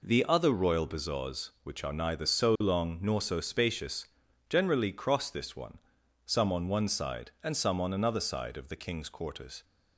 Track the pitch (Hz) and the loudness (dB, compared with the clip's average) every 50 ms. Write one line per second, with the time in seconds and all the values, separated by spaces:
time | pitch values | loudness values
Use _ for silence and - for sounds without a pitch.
0 | - 95 117 120 127 - 160 170 170 156 123 90 92 87 85 82 80 80 - 78 | 2 4 4 4 6 6 4 4 6 4 4 6 4 4 4 4 2 0 -4 -6
1 | 73 80 73 67 65 67 67 - - - _ _ _ - 71 - - 71 73 78 | -4 -4 -4 -4 -4 -6 -6 -8 -10 -12 _ _ _ -10 -8 -6 -6 -4 -2 -2
2 | 82 82 82 73 78 76 - - 123 117 110 - 107 98 90 87 82 85 85 85 | -2 -2 -2 -2 -2 -2 0 2 4 4 4 4 4 2 2 2 0 -2 -4 -2
3 | 95 104 107 104 - - 92 85 - - - 123 120 117 110 - - 69 - - | -2 0 0 0 0 -2 -2 -2 -2 -2 0 2 2 2 2 -2 -6 -6 -8 -10
4 | - - _ _ _ _ _ _ _ _ - 170 190 185 156 127 110 98 95 - | -10 -12 _ _ _ _ _ _ _ _ 0 2 2 4 2 2 2 0 -2 -2
5 | - 131 139 135 - - - 73 69 - - 65 62 52 - - _ _ _ _ | 0 0 0 0 0 -6 -6 -8 -8 -8 -10 -12 -12 -12 -14 -20 _ _ _ _
6 | _ _ _ _ _ - - 120 107 98 90 87 87 90 101 107 107 98 - - | _ _ _ _ _ -2 2 4 4 4 4 2 2 0 2 2 2 0 0 -2
7 | 76 65 62 58 60 - _ _ - 160 151 - - 107 92 90 90 92 95 98 | -2 -4 -4 -6 -10 -14 _ _ -6 -4 -2 0 0 2 2 2 0 0 0 0
8 | 107 117 110 104 - - - 65 60 60 64 73 67 - - - - - 87 80 | 0 0 0 0 -2 -2 -4 -4 -4 -6 -8 -10 -10 -10 -12 -10 -8 -6 -6 -6
9 | 73 - - - 82 76 71 - 65 65 - - - _ _ _ _ _ _ | -8 -10 -8 -8 -8 -8 -6 -10 -14 -14 -14 -16 -18 _ _ _ _ _ _